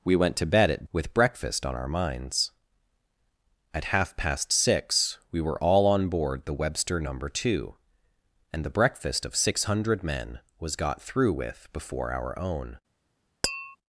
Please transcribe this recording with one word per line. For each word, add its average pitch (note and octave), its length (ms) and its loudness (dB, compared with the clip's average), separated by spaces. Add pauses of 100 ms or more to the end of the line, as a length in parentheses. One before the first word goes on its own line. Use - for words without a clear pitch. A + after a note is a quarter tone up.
We F#2 120 6
went F2 220 4
to E2+ 100 0
bed G2+ 240 6
at - 220 -4
with - 220 -2
breakfast A2+ 500 0
on C2 100 -2
our B1 120 -6
minds. C#2 640 -2 (1200)
At D#2 120 -4
half - 300 0
past - 380 -2
six - 640 2 (140)
we E2 100 0
were D#2 220 -2
all G2 240 6
on G2 220 4
board C#2+ 360 -2
the E2 80 -4
Webster D2+ 480 -2
number C2+ 300 -6
two, D#2+ 440 -2 (800)
and D#2 100 -4
the D2 140 -4
breakfast G#2 480 0
of - 120 -6
six - 280 0
hundred G#2+ 400 0
men A#1+ 360 -4 (200)
was D#2 160 -6
got D2 260 -4
through B2+ 300 2
with B1 400 -6
before B1+ 400 -6
our B1+ 260 -4
own. D2+ 400 -4 (1120)